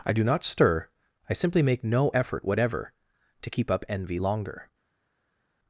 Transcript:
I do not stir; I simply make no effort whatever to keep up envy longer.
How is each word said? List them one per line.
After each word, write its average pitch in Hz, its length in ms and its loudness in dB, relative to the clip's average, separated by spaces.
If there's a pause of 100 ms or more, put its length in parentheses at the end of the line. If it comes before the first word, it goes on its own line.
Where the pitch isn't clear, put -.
I - 80 0
do 113 100 2
not 120 200 0
stir; 87 460 2 (400)
I 113 40 0
simply 175 280 2
make 127 220 2
no 120 300 2
effort - 320 -2
whatever 104 480 0 (480)
to - 80 -10
keep - 200 -2
up 92 200 0
envy 92 280 -4
longer. 95 540 -4 (1000)